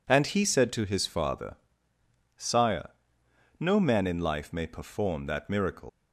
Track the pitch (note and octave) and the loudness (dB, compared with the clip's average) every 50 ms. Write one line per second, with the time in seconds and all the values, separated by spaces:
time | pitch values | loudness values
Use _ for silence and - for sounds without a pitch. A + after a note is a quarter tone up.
0 | _ - B2+ C#3+ C#3+ - - G3+ G3+ G3 - - B2+ A2+ - A#2+ G#2+ F#2 G2+ F#2 | _ 4 4 4 4 2 0 0 0 2 4 4 2 2 2 -4 -2 -2 -2 -2
1 | - - - F2 D#2 C#2 B1+ - A1 G1+ - _ _ _ _ _ _ _ _ _ | -2 -4 -2 -2 -2 -2 -2 -4 -8 -12 -12 _ _ _ _ _ _ _ _ _
2 | _ _ _ _ _ _ _ _ - - - A#2+ A#2+ A2+ G2 D2 - - _ _ | _ _ _ _ _ _ _ _ -8 0 2 2 2 2 0 -4 -6 -12 _ _
3 | _ _ _ _ _ _ _ _ _ _ _ _ D3 F3 G3+ G#3+ F#3+ C#3 A2+ G#2 | _ _ _ _ _ _ _ _ _ _ _ _ 0 2 4 4 4 4 4 4
4 | F#2+ F#2 F2 E2+ E2+ D#2+ D2+ D2+ D2 - - E2+ E2 - - - D2+ - - - | 2 2 0 0 -2 -2 -2 -4 -6 -6 -6 -6 -6 -6 -8 -14 -16 -10 -6 -2
5 | G#2 F#2+ E2+ D#2+ C#2 C#2+ D2+ D2 - - G2+ G#2 G2 E2+ - - - A#1 _ _ | -2 -2 -2 -4 -4 -4 -6 -6 -4 -4 -2 -2 -2 -2 -4 -8 -18 -20 _ _
6 | _ _ | _ _